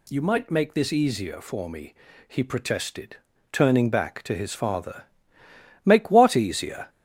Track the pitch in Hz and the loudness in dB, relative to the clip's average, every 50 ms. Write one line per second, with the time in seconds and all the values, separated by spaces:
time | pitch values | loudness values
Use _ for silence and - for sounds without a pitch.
0 | _ - 143 139 147 185 226 233 247 - 165 156 151 147 - 156 139 - 147 151 | _ -8 -6 -4 -2 -2 -2 -2 -4 -2 -2 -2 -2 -2 -2 -4 -2 -2 -2 -2
1 | 151 139 113 98 98 82 73 78 - - 131 104 87 82 82 78 73 - _ _ | -2 -2 -2 -6 -8 -10 -10 -12 -12 -10 -8 -8 -8 -8 -10 -12 -14 -16 _ _
2 | - - - - - _ - 143 127 127 - 117 - - 117 90 - - _ - | -20 -20 -20 -20 -20 _ -4 -4 -4 -4 -4 -6 -4 -4 -4 -4 -4 -10 _ -14
3 | - - - - _ _ _ _ _ _ - - 151 131 127 127 120 117 113 110 | -16 -16 -20 -20 _ _ _ _ _ _ 0 2 4 4 4 4 2 2 0 -2
4 | 82 - _ - - - 110 85 - - - - 120 107 98 90 85 - - - | -2 -4 _ -14 -8 -8 -6 -6 -6 -8 -6 -6 -4 -4 -4 -4 -6 -10 -16 -16
5 | - _ _ _ _ _ _ _ - - - - - - - _ _ 190 208 226 | -20 _ _ _ _ _ _ _ -20 -20 -20 -20 -20 -20 -20 _ _ 4 4 4
6 | 220 - 190 233 254 240 - 127 110 92 78 - - 73 - - - - _ _ | 4 6 6 8 8 8 4 2 0 0 -4 -6 -8 -8 -10 -14 -16 -18 _ _